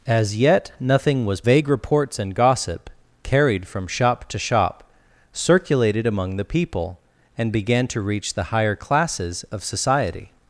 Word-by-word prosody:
As 110 -2 +1
yet, 135 +8 +3
nothing 135 -1 +2
was 100 -3 -3
vague 135 +6 +5
reports 145 -1 0
and 95 -2 -5
gossip, 120 -8 +1 0.3
carried 130 -9 +2
from 95 -2 -8
shop 120 +6 0
to - - -6
shop, - - 0 0.5
circulated 135 - +2
among 95 -4 -2
the 100 - -4
people, 95 - -4 0.4
and 115 -1 -1
began 120 +3 +1
to 120 -1 -5
reach 105 0 -4
the - - -5
higher 110 -2 +1
classes 100 - -1
of - - -9
society. - - -1
115 Hz, 150 wpm, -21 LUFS, 100-135 Hz, 0.5 s, vague